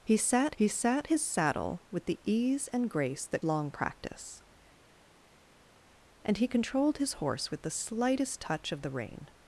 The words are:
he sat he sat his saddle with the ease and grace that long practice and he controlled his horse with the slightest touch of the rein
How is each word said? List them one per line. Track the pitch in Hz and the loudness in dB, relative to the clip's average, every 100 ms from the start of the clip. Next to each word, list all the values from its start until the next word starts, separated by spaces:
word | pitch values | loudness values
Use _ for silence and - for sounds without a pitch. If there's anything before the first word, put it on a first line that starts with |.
he | - 220 | 4 4
sat | - 247 294 | 6 4 2
he | - 208 | 2 2
sat | - 233 269 - | 4 2 2 2
his | 311 | 0
saddle | - - 151 - 87 175 - | 2 2 2 2 -2 -4 -6
with | 175 | -4
the | - - | -2 -2
ease | - 220 247 277 - | 0 2 2 0 0
and | 247 240 | -2 0
grace | 160 135 135 - | 0 0 -2 -4
that | - | -2
long | 160 156 147 | 0 0 -2
practice | - - - - - - - - - - - - - - - - - - - - - - - - - | -4 -6 -4 -10 -10 -14 -16 -20 -20 -20 -20 -20 -20 -20 -20 -20 -20 -20 -20 -20 -20 -20 -20 -20 -6
and | - 202 | -2 2
he | 247 | 4
controlled | 240 226 262 294 294 | 2 2 2 2 2
his | 277 | -2
horse | - 147 135 - | 0 -2 -2 -4
with | 156 | -6
the | 160 | -6
slightest | - - 220 247 262 269 - | -6 -6 0 2 2 0 -4
touch | - 156 - | -4 -4 -4
of | 147 | -6
the | 143 | -4
rein | 131 107 - - - | -6 -6 -10 -16 -20